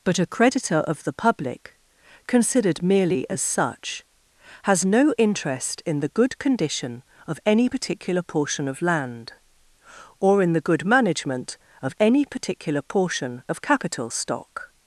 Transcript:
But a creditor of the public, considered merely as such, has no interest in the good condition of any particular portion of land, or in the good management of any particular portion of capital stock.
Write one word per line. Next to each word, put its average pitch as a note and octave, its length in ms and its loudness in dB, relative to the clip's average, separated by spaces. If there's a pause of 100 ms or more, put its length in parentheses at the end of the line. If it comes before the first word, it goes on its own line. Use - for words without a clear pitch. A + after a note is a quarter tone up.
But F3+ 140 0
a F3+ 80 2
creditor A#3 540 2
of - 240 -4
the D3 100 -4
public, - 640 -2 (500)
considered A3 560 2
merely F3 480 2
as - 100 -6
such, - 640 -4 (600)
has G3 200 2
no A#3+ 360 4
interest F#3+ 640 -2
in D3+ 140 -2
the D3 80 -2
good A#3+ 320 0
condition D3 640 -2 (240)
of B2+ 180 -6
any A3+ 240 4
particular G3 560 -4
portion D3 460 -2
of C3 120 -8
land, C3+ 520 -4 (880)
or G3 200 4
in E3+ 120 4
the D#3+ 100 2
good D#3+ 220 2
management F3 720 0 (260)
of C3 160 -4
any B3 260 4
particular - 560 -6
portion C#3+ 680 -2
of - 120 -6
capital D#3+ 480 -2
stock. - 640 -8 (160)